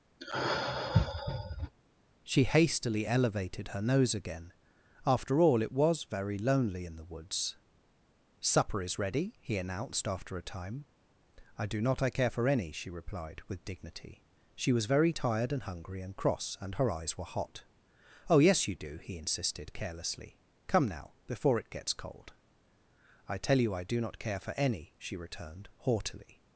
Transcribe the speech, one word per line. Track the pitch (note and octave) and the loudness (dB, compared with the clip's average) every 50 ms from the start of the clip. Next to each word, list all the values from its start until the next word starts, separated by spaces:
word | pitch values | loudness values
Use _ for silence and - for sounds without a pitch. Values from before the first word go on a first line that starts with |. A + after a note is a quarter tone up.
| _ _ _ _ C6+ C6+ C6+ C6+ C6+ - - - - C6+ C6+ - C6+ - - - - - - - - - C3 - - A#4+ A#4 - - - _ _ _ _ _ _ _ _ _ _ _ | _ _ _ _ -12 -6 -4 -2 0 0 0 0 -2 -2 -4 -4 -4 2 4 4 4 4 -4 -6 -6 -6 -6 -6 -6 -8 -8 -8 -8 -10 _ _ _ _ _ _ _ _ _ _ _
She | - - D3 B2 | 0 4 4 4
hastily | - - D#3 E3 - - - - B2 G#2+ A2 A2 | 6 6 6 6 6 2 -2 -2 0 0 0 0
elevated | G2 A#2+ C3 B2+ A2+ G2+ G#2 F#2+ F2+ - - G2+ - | 2 4 4 4 4 2 0 -2 -2 -6 -8 -8 -6
her | - G2+ | -4 -2
nose | G#2 A#2 C3+ C3+ C3 A#2 - | 2 4 6 6 6 4 2
again. | G2+ - - E2 E2 E2+ F2 - _ _ _ _ _ _ _ _ - - | -2 -4 -6 -8 -8 -10 -14 -20 _ _ _ _ _ _ _ _ -4 2
After | C3+ C3 - - - C3+ D3+ | 2 2 2 2 2 4 6
all | F3 D#3+ B2+ A2+ | 8 8 8 6
it | A2 - | 2 0
was | C3 C3 D3 E3 E3+ - - | 2 2 4 4 2 0 -4
very | _ - G2 G2 G2+ G#2 G2 | _ -6 -4 -2 -2 -2 0
lonely | G#2+ C3 C3+ C#3 B2 G#2+ F2+ F2+ F2+ | 2 2 4 4 4 2 0 -4 -6
in | E2 E2 | -8 -10
the | D#2+ E2 | -12 -12
woods. | F2 E2+ D#2+ D#2+ - - - - - - - _ _ _ _ _ _ _ _ _ _ _ _ _ _ _ _ | -12 -12 -14 -8 -6 -6 -4 -4 -6 -8 -12 _ _ _ _ _ _ _ _ _ _ _ _ _ _ _ _
"Supper | - - - D#3 B2+ - - G2+ | -2 2 2 2 2 2 -2 -2
is | F2+ F2+ - - | -2 -2 -2 -2
ready," | G#2 G2 F#2+ C3+ F3 A3 - _ | -2 0 0 -2 -2 -2 -8 _
he | _ - A2+ | _ -2 -2
announced | F#2+ F2+ F#2 F#2 F#2 B2 - - - - | -2 -2 -2 -4 -4 -6 -4 -4 -4 -2
after | A2 F#2+ F#2 - - F#2+ | -2 -4 -4 -6 -8 -8
a | F2 - - | -8 -8 -8
time. | - F#2+ F2 F#2+ A2+ C#3+ D3 _ _ _ _ _ _ _ _ _ _ - - - - | -10 -8 -8 -6 -8 -8 -10 _ _ _ _ _ _ _ _ _ _ -20 -20 -16 -6
"I | - A2 | -6 -4
do | G2+ A2 G#2+ | -2 0 2
not | G#2+ C3 C3 - | 2 2 2 2
I | C#3 B2+ | 0 0
care | - - B2+ A#2 | 2 2 2 2
for | - - A#2 | 2 2 2
any," | C3 C#3+ B2 F2+ D#2+ | 4 4 2 0 -2
she | D#2 - - - | -8 -8 -8 -8
replied, | F2 F2 - - G#2+ F2+ D#2+ D#2 D#2 - - - | -10 -8 -8 -6 -6 -6 -6 -8 -10 -14 -8 -8
with | G2+ F2 _ | -8 -8 _
dignity. | - F#2 - - E2 - - - - - _ _ _ _ _ _ _ _ | -10 -10 -8 -10 -12 -12 -12 -14 -14 -18 _ _ _ _ _ _ _ _
She | - - C#3 | -2 2 2
was | B2 A#2 G#2+ G#2 C#3 | 4 2 2 2 4
very | C#3+ D#3+ E3+ | 4 4 4
tired | D#3 - - B2 A2 A2 A#2+ A#2+ | 2 2 0 0 2 0 0 -2
and | C#3+ C3 - | -2 -4 -4
hungry | - F2+ E2+ E2 - F#2+ F#2+ | -6 -8 -8 -10 -10 -10 -8
and | F#2 F#2+ G2 | -8 -10 -8
cross, | - - C#3+ G2+ - - - - - | 0 2 2 2 2 -4 -10 -8 -8
and | G2 F#2+ G2 | -8 -6 -2
her | - C3+ A#2 | 0 0 0
eyes | F2 D#2+ E2 D#2+ - | 0 -2 -6 -8 -8
were | - E2+ - - | -8 -10 -6 -4
hot. | G#2 - - _ - - _ _ _ _ _ _ _ _ - - - - - | -4 -4 -4 _ -18 -20 _ _ _ _ _ _ _ _ -20 -20 -18 2 6
"Oh, | E3+ | 8
yes | C#3+ D3 F#3 F3+ - - | 8 10 8 6 4 0
you | - F2+ | -2 -4
do," | - D#2 C#2+ D2 | -6 -8 -10 -10
he | E2 - - F#2+ | -10 -10 -8 -10
insisted, | E2 D#2 - - - E2+ - - - D2+ - - | -6 -4 -6 -4 -4 -4 -6 -6 -6 -12 -10 -8
carelessly. | - G#2 F2+ E2 E2+ E2 - - - - - - _ _ _ _ _ _ | -6 -6 -6 -6 -6 -6 -8 -8 -8 -12 -16 -18 _ _ _ _ _ _
"Come | - - F#3 C#3+ | 2 4 4 4
now, | G#2+ E2+ C#2+ - - _ _ _ | 2 -2 -6 -12 -16 _ _ _
before | - B2 - - C#3+ B2 A2 | -8 -8 2 4 4 4 4
it | - _ | 0 _
gets | - D2 - - - | -10 -8 -6 -6 -8
cold." | - - - - - - - - _ _ _ _ _ _ _ _ _ _ _ _ _ _ - - _ _ | -6 -8 -12 -12 -14 -18 -20 -20 _ _ _ _ _ _ _ _ _ _ _ _ _ _ -20 -20 _ _
"I | - G2+ | -6 -6
tell | G2 - - C#3 C3 | -4 2 4 4 4
you | A#2+ G#2+ G2 | 4 2 0
I | F2+ F2+ | -4 -4
do | - A#2+ A#2 | -2 -2 -2
not | A#2 G#2+ - - | -2 -4 -6 -6
care | - A2+ G2+ F#2+ | -4 -4 -4 -4
for | - - | -4 -6
any," | - - C#3 C3+ A2+ E2+ - - _ | -2 0 2 2 2 -2 -6 -16 _
she | _ - - G#2 | _ -10 -8 -8
returned, | F2 E2+ E2+ - - E2 D#2 D#2+ F#2 G2+ - - | -8 -8 -10 -10 -12 -10 -12 -12 -14 -16 -16 -18
haughtily. | _ - C3 A#2 G2+ - - - - - - - _ _ _ _ | _ 0 0 0 0 0 -6 -8 -8 -16 -18 -20 _ _ _ _